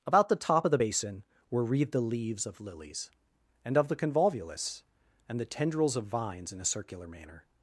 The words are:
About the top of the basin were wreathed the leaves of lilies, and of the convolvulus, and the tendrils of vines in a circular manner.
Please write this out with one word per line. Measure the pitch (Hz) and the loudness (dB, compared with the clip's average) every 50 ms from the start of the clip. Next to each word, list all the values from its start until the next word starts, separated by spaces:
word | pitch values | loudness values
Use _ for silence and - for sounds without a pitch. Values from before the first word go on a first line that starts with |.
| _ | _
About | - 180 196 202 - | 6 6 6 6 6
the | 175 | 2
top | 156 - - 165 160 165 | 2 4 4 4 4 6
of | 170 | 4
the | 147 | 4
basin | 123 117 107 98 - - 104 101 95 - _ _ _ _ _ | 4 4 2 0 -2 -4 -4 -8 -10 -14 _ _ _ _ _
were | 123 123 120 | -2 0 2
wreathed | 113 131 139 147 - | 2 2 2 2 2
the | - 127 | 0 0
leaves | 120 113 117 117 113 110 113 101 - | 0 0 -2 -2 -2 -4 -4 -4 -6
of | 110 92 - | -8 -8 -10
lilies, | 107 101 87 80 78 73 71 - - - _ _ _ _ _ _ _ _ _ _ _ | -12 -12 -12 -12 -14 -12 -10 -12 -12 -12 _ _ _ _ _ _ _ _ _ _ _
and | 120 131 147 | 2 4 4
of | 143 143 | 4 4
the | 160 | 0
convolvulus, | - 165 151 139 156 175 208 165 110 82 82 80 - - - - - _ _ _ _ _ _ _ _ _ - | -2 -2 0 2 4 2 4 2 0 -8 -8 -8 -8 -8 -8 -10 -12 _ _ _ _ _ _ _ _ _ -8
and | 117 120 | -6 -6
the | 113 | -6
tendrils | - - - 147 160 156 156 156 147 123 | -6 -4 -2 -2 0 2 2 0 2 0
of | 127 107 | -2 -4
vines | 101 117 117 113 104 90 90 90 85 | -2 -2 -2 -2 -4 -6 -8 -10 -12
in | 95 92 | -10 -6
a | 90 | -4
circular | - - 107 98 - 95 90 87 | -4 -4 -4 -8 -10 -12 -12 -12
manner. | 85 82 82 80 78 80 80 _ _ _ _ | -14 -14 -16 -16 -18 -18 -20 _ _ _ _